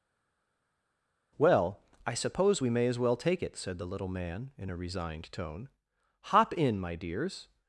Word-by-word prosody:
"Well, - - +5 0.3
I - - -2
suppose 195 -3 +2
we 125 -2 +1
may 120 +1 +3
as 125 -1 -1
well 120 0 +4
take 170 +8 0
it," - - -5
said 95 -2 -6
the 85 - -7
little 95 0 -6
man, 90 +8 -7
in 95 -2 -9
a 90 - -7
resigned 85 -2 -7
tone. - - -9 0.5
"Hop 215 +3 +6
in, 125 - +2
my 85 -2 -5
dears." 85 0 -5
100 Hz, 165 wpm, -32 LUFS, 90-130 Hz, 0.5 s, Hop